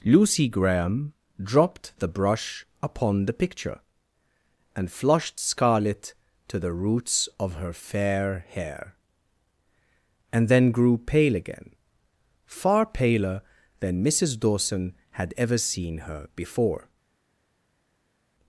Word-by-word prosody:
Lucy 195 -6 +6
Graham 95 - 0 0.3
dropped 150 - +2
the 95 - -1
brush 100 +6 -2 0.2
upon 100 -1 -1
the 115 - -2
picture, 180 +7 -5 0.9
and 90 -3 -5
flushed 150 - +1
scarlet 105 -4 +1 0.4
to - - -4
the 85 -1 -4
roots 105 +7 0
of 95 -3 -3
her 85 +2 -8
fair 100 -1 -3
hair; - - -9 1.4
and 115 -1 +2
then 125 -1 +7
grew 120 0 +4
pale 145 +1 +3
again, - - -8 0.7
far 205 +4 +2
paler 115 - 0 0.4
than 90 -1 -2
Missus 150 - +2
Dawson 100 -4 0 0.2
had - - -6
ever 120 0 +1
seen 90 -6 -2
her 75 -3 -13
before. - - -2
105 Hz, 105 wpm, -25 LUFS, 95-125 Hz, 1.4 s, then